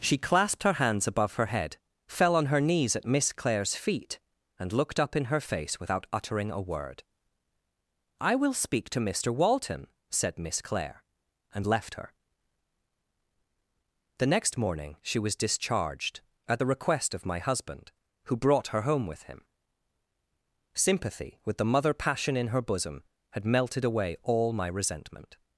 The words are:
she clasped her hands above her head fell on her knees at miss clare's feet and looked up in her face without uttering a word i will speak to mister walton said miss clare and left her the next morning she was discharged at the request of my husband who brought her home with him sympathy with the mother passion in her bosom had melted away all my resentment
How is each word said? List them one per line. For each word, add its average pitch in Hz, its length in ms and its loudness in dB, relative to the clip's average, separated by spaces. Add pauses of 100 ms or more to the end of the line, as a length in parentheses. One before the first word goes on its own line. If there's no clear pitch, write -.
she - 160 2
clasped 190 460 2
her 196 100 4
hands 113 340 2
above 107 280 0
her 113 100 2
head 92 320 -4 (300)
fell 175 280 4
on 160 120 4
her 143 120 4
knees 147 360 4
at - 100 -4
miss 139 260 2
clare's 104 440 0
feet - 440 -4 (400)
and 92 140 -4
looked 139 260 0
up 147 160 0
in 143 100 0
her 147 140 0
face 82 400 -4
without 95 320 -2
uttering 107 380 -2
a 90 100 -4
word 73 440 -6 (1160)
i 196 140 2
will 269 220 2
speak - 340 -2
to - 100 -2
mister 110 320 0
walton 151 540 0 (240)
said - 300 -2
miss 82 240 -4
clare - 420 -4 (500)
and 104 140 -4
left 104 300 0
her - 180 -12 (2000)
the 127 80 2
next 175 320 0
morning 78 420 -2
she - 180 -2
was 104 160 0
discharged - 840 -2 (260)
at 117 140 0
the 131 120 0
request 135 440 0
of - 120 -8
my 87 120 -2
husband - 540 -6 (320)
who 127 120 0
brought 131 380 2
her 110 80 2
home 131 240 0
with 78 180 -10
him - 200 -16 (1300)
sympathy - 720 -2
with 107 140 -4
the 113 140 2
mother 143 220 4
passion 139 420 -2
in 120 120 0
her 123 140 0
bosom 85 420 -4 (260)
had 101 160 -6
melted 123 380 2
away 107 400 0
all 113 280 2
my 101 140 -2
resentment 87 720 -6 (200)